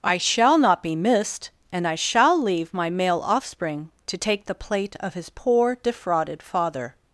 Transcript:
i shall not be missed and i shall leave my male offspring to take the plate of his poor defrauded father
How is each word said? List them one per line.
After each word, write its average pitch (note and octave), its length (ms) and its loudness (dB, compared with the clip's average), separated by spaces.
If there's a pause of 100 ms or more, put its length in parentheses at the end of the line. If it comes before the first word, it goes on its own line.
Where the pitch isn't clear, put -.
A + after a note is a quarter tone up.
i F3+ 140 2
shall A#3+ 400 4
not G#3+ 240 4
be D#3+ 140 -4
missed G#3 560 0 (200)
and F3 160 -2
i D#3+ 80 -2
shall C#4+ 460 2
leave F3+ 320 -2
my E3+ 160 -2
male F3+ 340 0
offspring E3 680 -4 (160)
to F#3+ 100 -8
take G3+ 300 -2
the F#3+ 80 -6
plate G3+ 460 -6
of F#3 140 -8
his E3+ 160 -12
poor A#3+ 460 0
defrauded F3 640 -4
father D3+ 540 -4 (180)